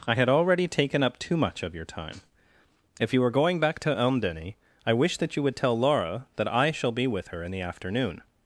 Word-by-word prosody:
I 115 - +3
had 125 0 +3
already 180 +6 +4
taken 145 -3 +1
up 125 - 0
too 175 - -2
much 110 - -1
of 90 -2 -7
your 80 -1 -10
time. - - -12 0.8
If 115 +1 -1
you 130 -1 +4
are 125 - +3
going 165 +8 +2
back 155 0 +1
to 155 - -1
Elmdene 120 - -1 0.3
I 115 - +3
wish 150 +10 +2
that 165 -1 -3
you 150 - -1
would 135 -3 0
tell 120 -4 +1
Laura 130 -2 +1
that 110 - -1
I 125 +8 +3
shall 135 -5 -2
be 125 +2 -1
with 100 -9 -3
her 85 -2 -9
in 85 - -8
the 95 0 -6
afternoon." 95 +7 -4
125 Hz, 235 wpm, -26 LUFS, 110-150 Hz, 0.8 s, already